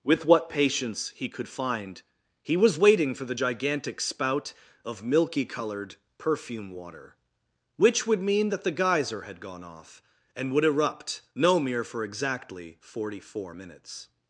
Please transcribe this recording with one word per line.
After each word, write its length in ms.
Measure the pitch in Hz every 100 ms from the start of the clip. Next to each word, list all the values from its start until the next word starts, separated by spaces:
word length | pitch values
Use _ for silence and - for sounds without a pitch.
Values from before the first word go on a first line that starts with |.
With 220 | 127 156
what 240 | 147 165 -
patience 640 | 147 143 - 123 101 -
he 140 | - 127
could 180 | - 117
find, 520 | - 131 117 98 90 _ _ _ _
he 160 | - 170
was 220 | 220 147
waiting 340 | 208 208 143
for 120 | 120
the 100 | 127
gigantic 680 | 123 127 113 139 147 123 -
spout 520 | - - 131 139 - - - _
of 180 | 113 107
milky 420 | 113 151 165 147
colored, 520 | 123 - 110 101 101 - _ _
perfume 540 | 160 143 - 117 98
water 440 | 92 87 80 69 _ _ _ _ _ _ -
which 260 | 208 233
would 160 | 226 208
mean 280 | 196 202 214
that 160 | 196
the 80 | 190
geyser 480 | 151 185 170 131 107
had 180 | 95 87
gone 240 | 101 90
off 400 | 87 82 80 - _ _ _
and 160 | - 131
would 140 | 135
erupt 560 | 156 143 147 - - - _
no 280 | 120 165 180
mere 240 | 135 120
for 180 | 110 120
exactly 760 | 107 104 139 127 - 92 85 80
forty 400 | - 117 107 101
four 340 | - 110 92
minutes. 560 | 85 95 76 - - - _